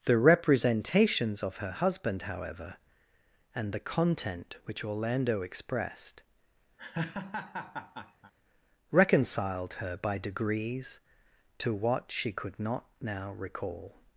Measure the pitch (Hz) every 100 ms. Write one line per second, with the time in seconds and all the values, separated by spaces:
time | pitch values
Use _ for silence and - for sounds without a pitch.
0 | - 117 135 175 - 131 123 113 - 190
1 | 214 - 113 104 98 - 98 - 185 180
2 | 120 95 95 90 85 80 82 - _ _
3 | _ _ _ _ _ - 107 101 - -
4 | 170 165 107 87 - - - 107 110 107
5 | 113 127 123 107 92 - - 123 87 -
6 | - - _ _ _ _ _ _ - 165
7 | - 202 190 208 - 180 - 143 - 120
8 | 95 _ - _ _ _ _ _ _ 156
9 | 190 156 120 - 95 92 90 - 92 90
10 | 107 98 101 95 110 110 113 131 131 -
11 | _ _ _ _ _ _ 120 104 113 127
12 | - - 120 98 101 - 107 127 - _
13 | 110 98 98 98 95 - 95 87 92 -
14 | _